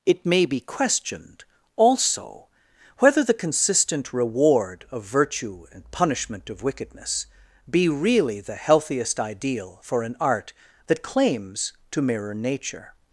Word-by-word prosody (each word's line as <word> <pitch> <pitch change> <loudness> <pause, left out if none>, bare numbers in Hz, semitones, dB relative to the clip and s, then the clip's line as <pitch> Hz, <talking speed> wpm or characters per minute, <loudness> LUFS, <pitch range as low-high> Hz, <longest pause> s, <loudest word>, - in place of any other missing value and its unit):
It 365 - +2
may 180 +1 +5
be 135 -5 -3
questioned, 260 - -2 0.3
also, 245 +3 +3 0.5
whether 280 +3 +6
the 245 -4 +3
consistent 165 - +2
reward 120 - +2
of 120 -4 -8
virtue 115 - -2
and - - -22
punishment - - -2
of - - -12
wickedness - - -4 0.4
be 175 +1 +3
really 160 - +1
the - - -11
healthiest 150 -5 +1
ideal 105 -3 -6
for 120 - -3
an 115 +2 -8
art - - -1 0.3
that 160 0 0
claims 110 - -1 0.2
to 155 - -2
mirror 110 -6 -3
nature. 130 +5 -6
140 Hz, 130 wpm, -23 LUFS, 115-180 Hz, 0.5 s, whether